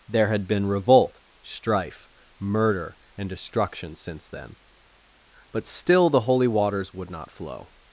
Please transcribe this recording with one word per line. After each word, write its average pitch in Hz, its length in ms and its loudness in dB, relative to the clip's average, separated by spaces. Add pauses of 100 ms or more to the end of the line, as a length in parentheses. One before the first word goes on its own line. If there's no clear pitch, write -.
There 107 220 2
had 104 180 0
been 101 180 0
revolt, 101 540 4 (220)
strife, - 680 -4 (300)
murder 101 580 0 (200)
and 101 120 -6
destruction 92 680 -6
since - 320 -12
then. 69 280 -14 (960)
But 113 160 -6
still 180 420 4
the 139 120 4
holy 127 260 2
waters 101 460 -2
would 90 180 -10
not 82 200 -14
flow. 64 420 -14 (220)